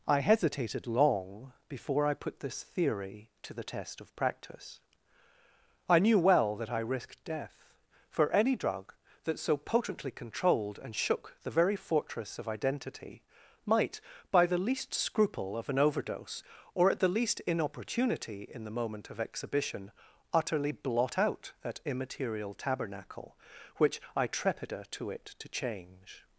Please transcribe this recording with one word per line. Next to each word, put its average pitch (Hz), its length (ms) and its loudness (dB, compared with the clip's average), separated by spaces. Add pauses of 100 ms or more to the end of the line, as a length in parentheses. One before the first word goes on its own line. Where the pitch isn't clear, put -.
I 143 140 4
hesitated 147 640 2
long 117 640 2 (160)
before 147 380 0
I 147 80 0
put - 240 -8
this - 240 -8
theory 107 680 -4 (140)
to - 100 -14
the 107 100 -6
test - 380 -8
of 104 140 -18
practice. - 640 -4 (1080)
I 170 120 8
knew 214 180 6
well 160 380 6
that 110 160 -6
I 117 80 -2
risked 117 440 -6
death; 147 300 -8 (560)
for - 220 2
any 226 240 4
drug 98 380 -4 (320)
that 160 120 -2
so 151 200 2
potently 202 520 -2
controlled 113 680 0
and 110 160 -10
shook - 480 -2
the - 80 -6
very 175 240 4
fortress - 640 -2
of 113 80 -6
identity, 127 760 -4 (420)
might, - 380 0 (300)
by 175 160 8
the 175 100 2
least 220 380 -2
scruple 113 600 0
of 113 140 -4
an 135 80 0
overdose 139 640 0 (320)
or 180 160 6
at - 100 0
the 185 100 4
least 214 320 0
inopportunity 151 1120 -2
in 113 120 -10
the 110 120 -8
moment 107 360 -4
of 107 80 -8
exhibition, 110 720 -4 (420)
utterly 151 380 2
blot 123 480 0
out 190 320 -2 (100)
that - 240 -6
immaterial 120 680 -4
tabernacle 110 840 -6 (400)
which 151 240 4 (140)
I 131 120 2
trepida 117 640 -4
to 107 200 -6
it - 280 -10
to - 100 -14
change. 95 720 -8 (160)